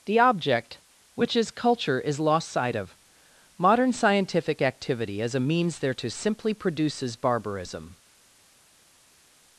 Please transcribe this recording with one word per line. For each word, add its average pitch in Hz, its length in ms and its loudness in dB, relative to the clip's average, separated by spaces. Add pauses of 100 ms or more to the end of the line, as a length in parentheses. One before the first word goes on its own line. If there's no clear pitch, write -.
The 208 120 2
object, 156 600 2 (340)
which - 220 -2
is 226 160 2
culture, 226 500 0
is 143 180 -2
lost 156 300 2
sight 123 260 -2
of: 98 220 -6 (580)
modern 233 380 4
scientific 196 640 2
activity 113 640 -2
as 120 140 -2
a 135 40 2
means 165 380 0
thereto 131 300 -4
simply 214 480 -4
produces 147 600 -4
barbarism. 95 800 -4 (1600)